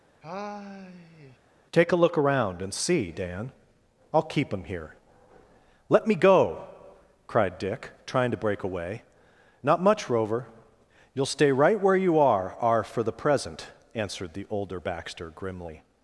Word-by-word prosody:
"Take 170 +1 +4
a - - +5
look 170 -1 +3
around 125 - +1
and 95 +1 -8
see, 170 - 0
Dan. 95 +9 -9 0.6
I'll 155 +1 +2
keep 150 -6 -2
him 95 -4 -6
here." 85 -6 -11 0.9
"Let 205 +2 +4
me 215 - +4
go!" 190 0 +5 0.6
cried - - 0
Dick, - - -7 0.2
trying 125 -2 0
to 110 - -3
break 105 -3 -3
away. 90 -3 -7 0.6
"Not 170 - +3
much, 210 -3 +3
Rover. 115 +1 -1 0.7
You'll 135 +1 -1
stay 145 +2 +3
right 150 +11 +4
where 195 -1 +4
you 175 -4 +3
are 95 -10 +3
are 115 -2 +2
for - - -4
the - - -3
present," - - -2 0.3
answered 90 -5 -7
the 100 0 -12
older 100 -3 -6
Baxter 80 - -9
grimly. 85 -3 -13
120 Hz, 140 wpm, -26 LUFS, -, 0.9 s, a